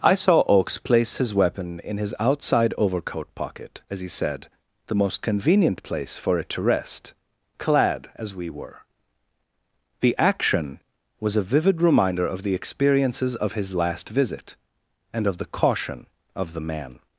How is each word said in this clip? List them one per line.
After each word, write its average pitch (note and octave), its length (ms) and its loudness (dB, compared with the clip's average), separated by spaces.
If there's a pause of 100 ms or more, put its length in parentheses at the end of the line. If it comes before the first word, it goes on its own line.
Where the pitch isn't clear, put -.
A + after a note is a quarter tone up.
I F#3 120 6
saw E3+ 320 4
Oakes G2 320 2
place A#2 380 0
his A2+ 180 -2
weapon F2 480 0
in G2+ 140 -6
his G#2 220 -4
outside A#2 560 2
overcoat F2+ 600 -2
pocket - 460 -10 (100)
as G2 80 -6
he F#2 80 -6
said, D2 400 -2 (400)
the G#2+ 80 0
most G2+ 260 2
convenient A#2 640 2
place D2+ 340 -4
for F2+ 220 0
it - 100 -6
to - 120 -6
rest, - 520 -2 (440)
clad G#2+ 580 0
as G2+ 180 -8
we F2 160 -6
were. C#2+ 360 -12 (1120)
The B2 180 2
action F2 640 0 (400)
was G#2+ 160 -2
a G2 140 0
vivid D#3+ 320 2
reminder F#2+ 440 4
of F#2 180 -4
the G2 120 2
experiences C3+ 800 0
of G#2 180 -2
his F#2+ 220 -4
last E2+ 320 -2
visit, G#2+ 480 -4 (560)
and G#2+ 160 -2
of F2+ 100 0
the - 140 -6
caution - 540 0 (280)
of E2+ 200 -4
the D#2+ 80 -6
man. D2+ 380 -6 (200)